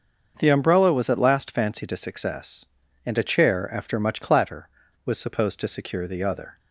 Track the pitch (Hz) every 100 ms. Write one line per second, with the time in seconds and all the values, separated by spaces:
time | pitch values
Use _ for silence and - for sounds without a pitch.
0 | _ _ _ - 151 143 147 180 190 139
1 | 120 123 127 139 - - 107 - 98 90
2 | - - 95 76 - - - _ _ _
3 | 123 113 - - 147 92 95 110 - 117
4 | 107 - - 147 98 80 - _ _ _
5 | - 113 117 - 104 - 107 - - 92
6 | 90 90 98 78 - _ _